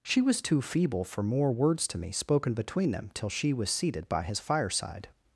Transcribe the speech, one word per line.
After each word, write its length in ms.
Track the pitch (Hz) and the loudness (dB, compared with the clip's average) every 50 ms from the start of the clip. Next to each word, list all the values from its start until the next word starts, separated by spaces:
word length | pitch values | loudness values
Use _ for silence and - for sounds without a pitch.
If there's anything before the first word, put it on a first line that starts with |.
| _ | _
She 160 | - - 254 | 2 2 4
was 220 | 254 269 247 - | 4 4 2 2
too 220 | - - 165 143 123 | 2 2 2 2 2
feeble 400 | - - 160 180 143 95 90 92 | 0 0 2 2 2 2 -2 -2
for 180 | - - - | -2 -2 -2
more 300 | 101 104 120 139 143 139 | 0 2 2 2 2 2
words 360 | 123 117 139 156 165 160 - | 2 4 4 2 4 2 -2
to 100 | - - | -4 -4
me 140 | 87 85 90 | -6 -6 -4
spoken 440 | 104 - - - 151 143 - 131 113 | -6 -6 0 2 2 2 4 0 -2
between 340 | 113 107 - - 180 190 147 | -2 -4 -2 0 0 0 2
them 200 | 98 - 104 98 _ | 0 -2 -6 -8 _
till 160 | - - 101 | -6 -6 -4
she 240 | - - - 147 139 | -4 0 0 0 0
was 160 | 123 104 98 | 0 -2 -2
seated 400 | - - - 170 113 80 87 _ | -2 0 0 -2 -2 -4 -4 _
by 140 | - 80 85 | -2 -2 -2
his 160 | 80 104 - | -2 -6 -6
fireside. 720 | - - 147 156 123 - - - - - - 98 101 - - _ _ _ _ | -2 0 0 0 0 0 -2 -4 -4 -4 -10 -12 -14 -16 -20 _ _ _ _